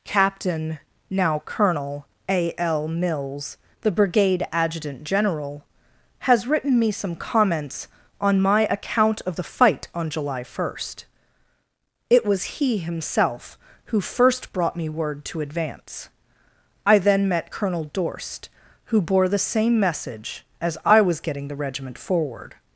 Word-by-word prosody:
Captain 180 -6 0 0.3
(now 185 -6 +1
Colonel) 145 -8 -1 0.2
A 175 -3 +1
L 160 -3 0
Mills, 150 -4 -3 0.2
the 215 -2 +2
Brigade 190 -1 +3
Adjutant 160 -4 -2
General, 150 -6 -1 0.5
has 245 -2 +4
written 280 -4 +3
me 225 -1 +3
some 195 -4 -4
comments 170 - 0 0.3
on 200 -1 +3
my 210 +3 +4
account 215 +1 +1
of 185 -3 -5
the 180 - -4
fight 225 - +3
on 165 -2 -3
July 145 -5 -4
first. 125 - -6 1.0
It 245 -2 +6
was 200 -3 -1
he 260 -7 +1
himself 165 -2 -2 0.3
who 215 - 0
first 255 +5 +2
brought 175 -2 -1
me 160 -2 -4
word 150 -2 -4
to 160 - -5
advance. 155 +1 -6 0.8
I 210 +1 +9
then 195 0 +3
met 175 -3 -2
Colonel 175 -7 -3
Dorst 180 -3 -5 0.4
who 220 -2 +4
bore 185 +2 +3
the 200 +2 +1
same 225 +4 +2
message 145 - -3 0.2
as 170 -1 -2
I 215 +1 +9
was 175 -6 +2
getting 140 -3 -5
the 145 - -7
regiment 135 -3 -6
forward. 155 -10 -3
175 Hz, 135 wpm, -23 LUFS, 155-205 Hz, 1.0 s, I